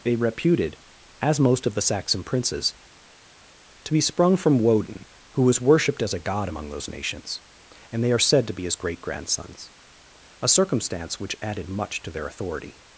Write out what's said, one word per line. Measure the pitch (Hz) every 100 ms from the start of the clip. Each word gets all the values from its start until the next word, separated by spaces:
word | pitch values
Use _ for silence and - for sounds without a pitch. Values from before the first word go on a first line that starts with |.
They | 123
reputed, | 120 117 - 170 156 80 - - - - -
as | 139 143
most | 131 127 117
of |
the | 104
Saxon | - 101 - 98
princes, | - 131 120 78 - - - - - - - - - - - -
to | -
be | 156
sprung | - - 175
from | 185 160 135
Woden, | 113 107 - - - - -
who | -
was | 127 120
worshipped | 123 156 - -
as | 110
a | 90
god | 90 101 95
among | 80 73
those | 73 -
nations, | 71 - - - - - - - - -
and | 117
they | 120
are | 117
said | - 143 117
to |
be | 95
his | 90 -
great | 90 85
grandsons;[] | - 73 73 - - - - - - - - - - -
a | 110
circumstance | - 190 123 - 87 82 -
which | 98 -
added | 107 101 85
much | 95 101 -
to | -
their | 78 73
authority. | - 95 76 - - -